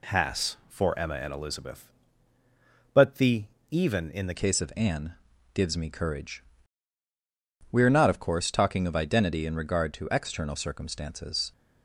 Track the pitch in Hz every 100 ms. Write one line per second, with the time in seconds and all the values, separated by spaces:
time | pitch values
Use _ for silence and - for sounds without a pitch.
0 | - 95 73 - - - _ - 92 -
1 | 82 69 71 69 76 73 65 - - _
2 | _ _ _ _ _ _ _ _ _ -
3 | 139 - 127 117 101 _ _ 160 180 98
4 | 80 98 92 85 98 92 82 - 110 76
5 | 78 - _ _ _ - 90 85 80 -
6 | 82 71 - - _ _ _ _ _ _
7 | _ _ _ _ _ _ - 120 123 143
8 | 131 - - 85 - - 101 98 90 80
9 | 78 113 92 80 80 80 76 87 80 -
10 | - 135 - - 76 69 73 - 71 -
11 | 73 - - - - _ _ _